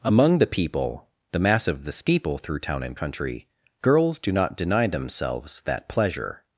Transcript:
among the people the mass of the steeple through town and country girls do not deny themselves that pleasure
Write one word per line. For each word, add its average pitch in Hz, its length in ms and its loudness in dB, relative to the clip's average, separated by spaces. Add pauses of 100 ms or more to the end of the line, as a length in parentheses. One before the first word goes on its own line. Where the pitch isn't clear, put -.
among 135 360 6
the - 80 6
people 67 600 -4 (240)
the 87 80 0
mass 104 280 4
of 69 160 -2
the 73 80 -8
steeple 80 480 -2
through 76 200 -6
town 69 220 -4
and 64 160 -8
country 67 520 -6 (340)
girls 160 380 2
do - 120 -2
not 92 260 0
deny 101 300 2
themselves 65 800 -4
that - 240 -6
pleasure 64 540 -2 (140)